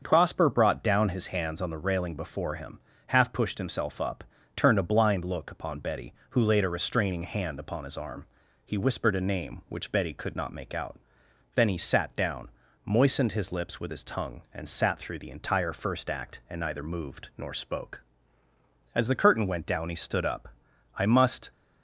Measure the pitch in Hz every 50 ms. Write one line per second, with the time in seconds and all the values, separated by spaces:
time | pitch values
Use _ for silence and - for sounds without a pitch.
0 | - - - 165 180 170 - - 175 143 - 123 113 104 78 69 - 113 101 104
1 | 107 98 85 95 - - - 90 82 80 80 - 90 85 82 78 80 98 95 92
2 | 90 87 78 73 80 - - 101 90 78 76 - - 53 - - _ _ _ _
3 | _ - - 127 123 - - - 117 - - - 95 85 - - 76 73 - -
4 | 76 64 - - - - _ _ _ _ _ - - 131 113 104 90 85 107 110
5 | 110 107 101 90 85 90 90 82 73 - - _ - 78 76 73 - 82 78 67
6 | 60 60 - _ _ _ - 127 113 107 107 104 95 90 85 87 - - - 123
7 | 104 98 90 85 85 - - 107 92 82 71 69 - - 95 80 71 69 - 78
8 | 76 71 65 71 - _ _ _ _ _ _ _ _ - 110 101 101 131 127 -
9 | - 113 95 95 92 98 98 92 80 62 60 87 - _ - 92 - - - 101
10 | 92 82 73 - - 95 85 90 76 - - 76 67 - - 82 78 - - -
11 | _ _ _ _ _ _ _ _ _ _ _ 127 117 107 95 87 - - - 107
12 | 80 - _ - 95 85 73 64 58 - - _ _ _ _ _ _ 101 101 113
13 | 135 135 - - 131 107 98 107 95 - 92 87 - - - - 90 85 78 73
14 | - - - 95 82 67 60 65 - _ _ 82 78 76 - - 117 101 85 -
15 | - - 87 76 78 71 65 76 - - 104 95 90 82 92 - - 101 90 -
16 | - - 73 67 60 - - - _ _ 90 85 82 78 76 76 71 80 87 85
17 | 78 69 67 - - - _ - 80 71 - - - _ - 71 - - - -
18 | _ _ _ _ _ _ _ _ _ _ _ _ _ _ _ _ _ _ _ 117
19 | 117 113 131 - - 208 180 117 107 92 90 85 82 - 92 80 82 87 85 -
20 | - - - 92 85 76 60 53 - - - _ _ _ _ _ _ _ _ -
21 | 101 104 117 131 131 123 - - - - _ _ _ _ _ _